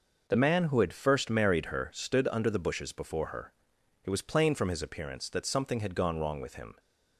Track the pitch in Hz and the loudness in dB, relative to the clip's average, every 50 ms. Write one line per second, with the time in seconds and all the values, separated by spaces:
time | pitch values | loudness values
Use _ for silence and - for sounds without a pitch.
0 | _ _ _ _ _ _ - 113 131 147 170 180 175 156 135 120 98 82 - - | _ _ _ _ _ _ 2 4 4 4 4 2 2 2 4 4 4 2 0 0
1 | - 135 139 131 - - 113 110 107 101 90 80 76 - - 65 65 - - - | 2 2 2 2 2 0 2 4 4 4 4 2 0 -2 -4 -4 -6 -6 -8 -10
2 | - - - 131 135 - - 110 110 117 101 101 80 87 - - 71 67 - - | -4 2 2 2 2 2 0 0 0 0 0 2 0 -2 -2 -2 -8 -8 -8 -10
3 | 76 - 85 80 73 - - 58 55 - _ _ _ _ _ _ _ _ _ _ | -8 -4 -2 -2 -2 -2 -6 -10 -10 -12 _ _ _ _ _ _ _ _ _ _
4 | _ 95 98 98 - - - 156 156 160 143 - 110 92 87 78 78 71 - - | _ -2 -2 -2 -2 0 2 2 4 4 2 2 0 -2 0 -2 -4 -8 -6 -8
5 | 78 71 65 65 - - - 90 - - - 139 135 - 131 117 104 98 87 98 | -8 -8 -8 -10 -10 -6 -6 -6 -4 -2 -2 -2 -2 0 -2 -2 -2 -2 -2 0
6 | 92 85 82 80 78 76 76 69 65 - - - 58 55 - _ _ _ _ _ | 0 0 0 0 -2 -2 -2 -4 -8 -10 -10 -12 -14 -14 -16 _ _ _ _ _
7 | _ _ _ | _ _ _